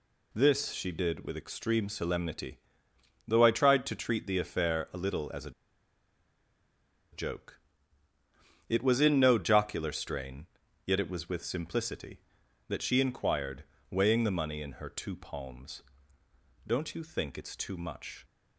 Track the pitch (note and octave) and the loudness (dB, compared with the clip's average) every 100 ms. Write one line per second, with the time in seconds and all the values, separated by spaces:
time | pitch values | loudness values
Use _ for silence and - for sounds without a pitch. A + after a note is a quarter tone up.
0 | _ _ _ G#2+ C#3+ C3+ - - F#2 E2 | _ _ _ 4 4 4 -2 -6 -6 -2
1 | F2 D#2+ D2+ D#2 - - A2 A2+ G2+ - | -2 -2 -6 -8 -8 -6 0 2 0 -4
2 | F2 F2 E2+ - C2 - _ _ _ _ | -2 0 -2 -6 -10 -12 _ _ _ _
3 | _ _ - A2+ A#2 A2+ C#3+ C#3 - G#2 | _ _ 2 6 6 8 4 4 0 -6
4 | - A#2 G2+ F#2 E2 - E2+ E2 - F2+ | -2 -2 0 -2 0 0 2 0 -2 -4
5 | F#2+ F2+ D2 C#2+ C2+ - _ _ _ _ | -2 -2 -4 -6 -10 -14 _ _ _ _
6 | _ _ _ _ _ _ _ _ _ _ | _ _ _ _ _ _ _ _ _ _
7 | _ - D#2 A#1+ - - _ _ _ _ | _ -6 -6 -6 -12 -20 _ _ _ _
8 | _ _ _ _ _ _ _ A2+ C3 B2 | _ _ _ _ _ _ _ 0 2 4
9 | D3+ C#3+ C3 A#2 F2 G#2+ G#2 E2+ D#2 - | 6 6 6 6 6 4 4 -2 -4 -4
10 | - D2 C2 C2+ D#2+ _ _ _ - F#2+ | -4 -6 -6 -12 -14 _ _ _ -2 0
11 | F2+ F2+ - F2 - F2 E2+ A#2+ - - | 0 -4 -4 -6 -4 -6 -2 -2 -2 -8
12 | - G2+ _ _ _ _ _ G2+ - B2+ | -10 -14 _ _ _ _ _ -4 0 2
13 | C3+ A#2+ F#2+ D2+ C#2 C2+ - _ _ F#2 | 2 0 0 0 -2 -8 -14 _ _ 2
14 | G2+ A#2 A2+ F2+ D#2 D2+ D2 - C#2+ - | 4 4 2 0 -2 -4 -6 -8 -8 -6
15 | - F2+ - C#2+ C2+ B1 C2+ - _ - | -6 -8 -8 -8 -8 -12 -14 -16 _ -20
16 | _ _ _ _ _ _ - B2 D#3 E3+ | _ _ _ _ _ _ -2 -2 -2 -10
17 | D#3+ - D2 - - - - F#2 E2+ C#2 | -6 -4 -4 -6 -10 -10 -6 -4 -6 -6
18 | - - - _ _ | -12 -14 -20 _ _